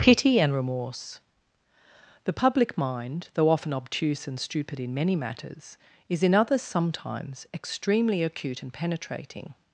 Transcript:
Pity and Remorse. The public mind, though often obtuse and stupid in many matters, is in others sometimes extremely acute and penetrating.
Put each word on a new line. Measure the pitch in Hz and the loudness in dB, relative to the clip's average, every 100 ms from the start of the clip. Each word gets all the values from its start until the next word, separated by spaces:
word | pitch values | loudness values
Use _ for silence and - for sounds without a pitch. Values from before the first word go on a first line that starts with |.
Pity | - 240 269 247 | 8 6 6 4
and | 147 | 4
Remorse. | 139 127 127 123 - - - _ _ _ _ _ _ _ _ - _ | 0 -2 -4 -6 -10 -14 -18 _ _ _ _ _ _ _ _ -20 _
The | - | -6
public | 160 254 262 240 | 2 2 4 2
mind, | - 135 123 120 160 - | 2 -2 -4 -6 -8 -6
though | - 156 | 2 4
often | 160 156 | 4 0
obtuse | 135 123 - 156 143 - | -6 -6 -4 -2 -2 -6
and | 131 | -8
stupid | - 156 147 131 | -6 -6 -6 -6
in | 123 | -4
many | 131 175 | 0 0
matters, | 175 120 127 143 - - - _ _ _ | 0 -2 -8 -12 -16 -18 -20 _ _ _
is | 175 | 2
in | 180 | 6
others | 190 220 262 | 6 6 0
sometimes | - 175 170 - - 113 131 131 - | 0 -2 0 -4 -8 -8 -8 -12 -12
extremely | - - - - 214 233 190 | -12 -10 -6 0 2 2 0
acute | 165 - 139 127 | -2 -2 -8 -6
and | 131 | -10
penetrating. | - 170 165 - 135 139 - - - _ | -6 -4 -4 -6 -10 -10 -14 -14 -16 _